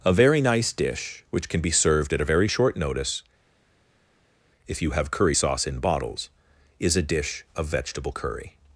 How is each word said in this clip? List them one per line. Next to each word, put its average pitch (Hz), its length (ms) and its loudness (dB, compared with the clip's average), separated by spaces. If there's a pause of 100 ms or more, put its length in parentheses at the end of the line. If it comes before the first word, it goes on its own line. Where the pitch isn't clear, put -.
A 92 100 6
very 139 280 6
nice 120 320 2
dish - 560 -6
which - 180 -4
can 82 140 -2
be 82 80 0
served 76 420 2
at 76 100 0
a 78 40 -2
very 82 220 2
short 120 320 0
notice, 67 440 -4 (1500)
if - 140 -6
you 78 80 0
have 73 220 -2
curry 80 240 2
sauce 69 340 0
in 67 120 -6
bottles, 67 520 -2 (480)
is 87 180 2
a 90 60 2
dish 76 420 -4 (100)
of 76 120 -6
vegetable 73 460 -6
curry. - 440 -10 (200)